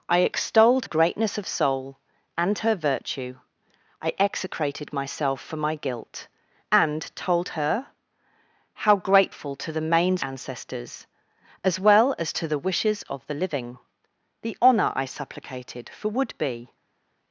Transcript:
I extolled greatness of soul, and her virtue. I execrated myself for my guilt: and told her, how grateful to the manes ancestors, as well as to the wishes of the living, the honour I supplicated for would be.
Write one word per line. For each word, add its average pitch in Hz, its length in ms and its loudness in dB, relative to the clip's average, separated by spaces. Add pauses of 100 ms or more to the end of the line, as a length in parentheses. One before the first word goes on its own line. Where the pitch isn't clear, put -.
I 175 100 4
extolled 226 680 4
greatness 175 540 2
of 202 100 -6
soul, 135 520 -2 (380)
and 190 220 0
her 220 160 2
virtue. 131 640 -4 (640)
I - 180 -2
execrated 170 760 -2
myself 139 480 -2
for - 160 -8
my 156 200 -2
guilt: - 500 -8 (460)
and 156 420 0
told 175 360 0
her, 160 360 -2 (880)
how 208 240 4
grateful 190 580 2
to - 160 -8
the 156 100 -2
manes 170 440 2
ancestors, 131 840 -10 (540)
as 185 160 2
well 208 400 6
as - 140 -4
to - 160 -4
the 147 100 0
wishes 190 520 -2
of 135 160 -6
the 147 80 -6
living, 131 460 -4 (600)
the - 220 -6
honour 226 340 4
I 135 80 0
supplicated 131 840 -10
for - 180 -8
would 240 300 -2
be. 123 320 -4 (600)